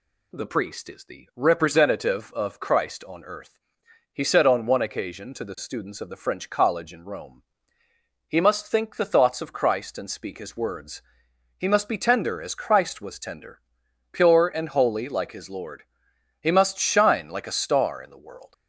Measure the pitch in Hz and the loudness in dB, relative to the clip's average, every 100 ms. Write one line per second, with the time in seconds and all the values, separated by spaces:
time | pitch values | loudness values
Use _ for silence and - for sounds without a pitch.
0 | _ _ _ 156 107 160 90 - - - | _ _ _ -10 -4 -2 -2 -8 -16 -18
1 | - - - - 143 - 151 147 143 107 | -18 -18 -18 0 2 2 2 4 4 2
2 | 113 98 - - 101 - - 127 78 - | 0 -2 -6 -6 -6 -6 0 0 0 -10
3 | 92 90 82 82 - _ _ _ _ _ | -14 -16 -14 -16 -16 _ _ _ _ _
4 | _ - 139 180 139 123 110 127 110 120 | _ -6 2 6 6 4 2 0 0 -4
5 | 95 87 110 131 101 92 - 120 98 101 | -6 -8 -14 -10 -10 -10 -8 -8 -8 -12
6 | 90 95 - 92 - - 113 87 82 85 | -12 -6 -6 -6 -8 2 2 2 -10 -16
7 | 90 95 71 64 _ _ _ _ _ _ | -12 -12 -12 -20 _ _ _ _ _ _
8 | _ _ _ 160 190 208 - 220 220 - | _ _ _ 2 2 2 -2 -2 -2 -6
9 | 190 156 123 - 156 - 127 98 - - | 2 4 4 2 -10 -2 0 0 -4 -12
10 | 98 - 104 - 104 - 113 85 73 - | -10 -8 -10 -10 -14 -4 -4 -4 -12 -18
11 | _ _ _ _ _ _ 190 202 - 208 | _ _ _ _ _ _ 0 0 0 -2
12 | - 247 127 85 87 - - 208 175 - | 2 2 0 -4 -8 -10 2 2 2 -8
13 | 101 - - 82 - - _ _ _ _ | -12 -10 -12 -12 -16 -20 _ _ _ _
14 | _ - 175 165 170 160 160 143 123 107 | _ 4 6 8 4 -2 -2 2 2 2
15 | 131 110 90 104 90 95 82 71 _ _ | -4 -4 -4 -10 -10 -10 -10 -14 _ _
16 | _ _ _ _ 156 185 190 - - 208 | _ _ _ _ 2 4 2 -2 0 4
17 | 208 104 76 92 101 - - 139 101 67 | 4 2 -2 -8 -6 -6 0 2 2 -2
18 | 69 69 73 64 - _ | -14 -18 -20 -18 -20 _